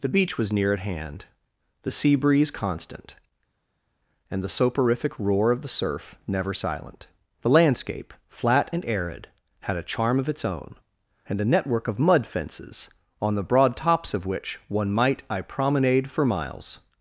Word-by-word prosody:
The - - -1
beach 195 -2 +2
was 110 -2 -2
near 100 -1 +2
at 100 - -2
hand, 80 -7 -8 0.6
the - - -4
sea 145 -1 +4
breeze 145 +2 +4
constant, 95 - -7 1.2
and 95 -1 -3
the 95 - -5
soporific 125 +2 +1
roar 100 +2 +2
of 120 +1 0
the 140 - -9
surf - - -2
never 95 0 -2
silent. 95 - -4 0.3
The 115 - +2
landscape, 155 -4 +3
flat 125 +4 +1
and 170 +1 -4
arid, 90 -7 -4 0.3
had - - -3
a - - -5
charm 120 +4 0
of 135 - -4
its 150 0 -3
own,; 80 -8 -5 0.5
and 100 +2 -4
a 105 - 0
network 120 -1 +1
of 110 - -3
mud 160 -4 +5
fences, - - -7 0.3
on 105 0 +1
the 100 -3 -3
broad 130 0 +5
tops 165 0 +3
of 95 -3 -4
which 95 0 -5
one 105 -1 -1
might 125 +5 +2
I - - -2
promenade 135 -1 +1
for 145 +1 +1
miles. 80 - -4
120 Hz, 170 wpm, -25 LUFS, 100-140 Hz, 1.2 s, mud